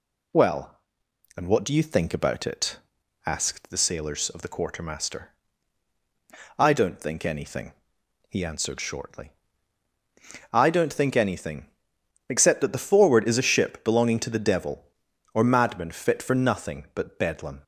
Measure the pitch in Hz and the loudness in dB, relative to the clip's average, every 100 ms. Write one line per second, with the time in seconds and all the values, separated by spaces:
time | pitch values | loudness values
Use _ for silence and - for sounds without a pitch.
0 | _ _ _ 170 107 71 - _ _ _ | _ _ _ 4 4 2 -8 _ _ _
1 | _ _ _ - 87 110 101 147 160 98 | _ _ _ -12 0 0 2 0 2 0
2 | 82 - 71 57 - - - - _ _ | 0 0 -2 -2 -6 -6 -8 -8 _ _
3 | _ _ - 76 - - - 87 - 85 | _ _ -6 -4 -6 -8 -10 -4 -2 -2
4 | 76 76 - 87 - - 78 - 85 73 | -6 -6 -8 -8 -12 -6 -6 -6 -10 -8
5 | - - - _ _ _ _ _ _ _ | -8 -10 -16 _ _ _ _ _ _ _
6 | _ _ _ - - - 147 139 95 76 | _ _ _ -20 -18 0 2 4 0 -2
7 | 76 82 - 73 71 - - _ _ _ | -8 -6 -6 -6 -8 -10 -12 _ _ _
8 | _ _ _ 98 85 78 - 65 - 69 | _ _ _ -6 -6 -6 -8 -6 -8 -10
9 | - - - _ _ _ _ _ _ _ | -12 -16 -20 _ _ _ _ _ _ _
10 | _ _ - - - 113 147 175 156 - | _ _ -20 -20 -2 4 4 4 0 0
11 | 139 123 101 87 - 73 - _ _ _ | 2 2 0 -2 -8 -10 -14 _ _ _
12 | _ _ _ 123 175 - 135 127 - 202 | _ _ _ 2 4 4 0 -2 2 6
13 | 190 117 107 117 127 - - - - 113 | 8 6 4 0 2 2 0 -2 0 2
14 | 120 113 - 113 107 92 73 69 _ _ | 2 0 -2 -2 0 0 -2 -10 _ _
15 | _ _ _ 110 120 123 120 90 82 - | _ _ _ 2 4 4 2 -2 -10 -4
16 | - - - 131 127 107 - 71 - - | -2 -2 0 2 2 0 -4 -10 -10 -8
17 | - _ 87 78 76 71 | -8 _ -4 -4 -12 -12